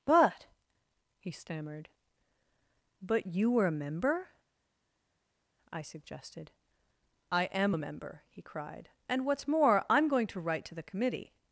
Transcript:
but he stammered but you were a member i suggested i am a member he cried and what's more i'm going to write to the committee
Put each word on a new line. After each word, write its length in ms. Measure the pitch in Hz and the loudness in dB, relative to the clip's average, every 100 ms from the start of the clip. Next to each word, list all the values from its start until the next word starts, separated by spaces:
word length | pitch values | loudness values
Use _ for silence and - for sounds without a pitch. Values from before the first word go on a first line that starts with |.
but 420 | - 330 233 - - _ _ _ _ _ _ _ | 6 6 6 2 -20 _ _ _ _ _ _ _
he 120 | 185 | -12
stammered 580 | - - 160 151 151 156 _ _ _ _ _ _ _ _ _ _ _ | -12 -10 -10 -8 -12 -16 _ _ _ _ _ _ _ _ _ _ _
but 240 | 185 220 190 | -2 -2 0
you 240 | 175 226 | 0 2
were 160 | 240 185 | 4 2
a 40 | |
member 580 | 151 143 160 254 339 370 _ _ _ _ _ _ _ _ _ _ _ _ _ _ | 0 -4 -2 0 0 -6 _ _ _ _ _ _ _ _ _ _ _ _ _ _
i 100 | 165 | -12
suggested 720 | 151 156 - 139 - - 156 _ _ _ _ _ _ _ _ | -12 -16 -14 -16 -14 -16 -18 _ _ _ _ _ _ _ _
i 140 | 175 180 | -2 0
am 280 | 190 202 | 0 0
a 60 | |
member 480 | 165 151 151 - 151 _ | 0 -4 -8 -12 -16 _
he 120 | - | -20
cried 480 | - 160 151 - 175 _ - | -12 -10 -10 -14 -18 _ -4
and 160 | 262 | -2
what's 220 | 262 277 - | 0 -2 0
more 360 | 311 285 202 - | 4 6 6 4
i'm 180 | 247 311 | 4 4
going 200 | 269 220 | 2 0
to 140 | 190 | -4
write 240 | 165 160 | -4 -4
to 100 | - | -6
the 80 | 165 | -12
committee 500 | - 185 247 170 - _ _ | -8 -2 -2 -2 -10 _ _